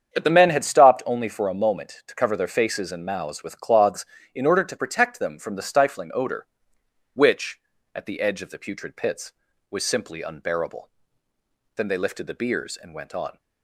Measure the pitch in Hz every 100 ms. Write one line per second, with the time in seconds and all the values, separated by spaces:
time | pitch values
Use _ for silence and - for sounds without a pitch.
0 | _ 156 151 170 180 147 - 165 135 -
1 | - 120 113 - 98 95 107 90 73 -
2 | - - 117 101 90 - 113 - 87 87
3 | 87 98 76 76 80 - - 113 104 92
4 | - - _ - 139 185 185 - 131 -
5 | 247 - 85 78 - 95 - 143 139 -
6 | 85 120 127 - _ _ _ _ _ _
7 | _ 123 139 101 - - _ _ _ -
8 | - 98 104 95 90 78 - 98 80 -
9 | 107 - - _ _ _ _ 98 - 117
10 | - 82 82 76 85 85 80 - - _
11 | _ _ _ _ _ _ _ - 104 92
12 | 95 - 80 80 120 95 - - 90 76
13 | 71 92 73 _ _ _